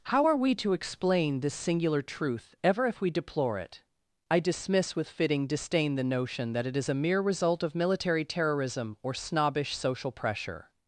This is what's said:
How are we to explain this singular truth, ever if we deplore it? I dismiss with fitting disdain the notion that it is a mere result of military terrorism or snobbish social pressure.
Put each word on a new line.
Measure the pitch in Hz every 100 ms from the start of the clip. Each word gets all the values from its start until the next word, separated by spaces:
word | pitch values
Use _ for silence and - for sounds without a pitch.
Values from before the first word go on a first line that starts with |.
How | - 254
are | 311
we | 294 269
to | 254 208
explain | 180 - - 185 185 151 139
this | 139
singular | - - 170 165 147
truth, | 139 - 151 117 - _
ever | 175 196 254
if | -
we | 185
deplore | 160 - - 127 101
it? | 82 - _ _ _ _ _
I | 170
dismiss | 180 170 - 190 180
with | - 156
fitting | - 160 143
disdain | 135 147 - 165 151
the | 135
notion | 131 127 123 - 117
that | 117
it | 123 139
is | 135
a |
mere | 139 160 190
result | 196 185 170 170
of | 170
military | 170 175 190 185 160
terrorism | 151 180 156 143 131 131 110 107
or | 131
snobbish | 131 - 160 147 143 139
social | - 131 127 135
pressure. | - 117 104 - 82 - _